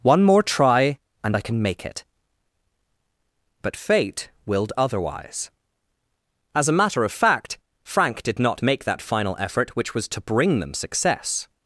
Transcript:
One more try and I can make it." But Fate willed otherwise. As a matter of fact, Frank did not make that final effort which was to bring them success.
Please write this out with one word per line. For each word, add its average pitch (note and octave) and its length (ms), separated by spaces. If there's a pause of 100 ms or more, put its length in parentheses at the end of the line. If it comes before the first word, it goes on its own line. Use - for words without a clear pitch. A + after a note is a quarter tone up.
One D#3 220
more G3 200
try C3+ 560 (240)
and G#2+ 140
I G2+ 60
can A2+ 200
make G2 240
it." - 200 (1600)
But - 140
Fate - 540 (160)
willed G2+ 320
otherwise. G2 760 (1040)
As D3 140
a D3+ 40
matter G3 320
of G#2 60
fact, - 460 (260)
Frank D#3+ 400
did A2+ 160
not A#2+ 240
make C3 220
that F#2 160
final G2+ 380
effort A#2+ 360
which - 200
was A2+ 140
to - 120
bring C3 380
them C#2+ 140
success. - 720 (200)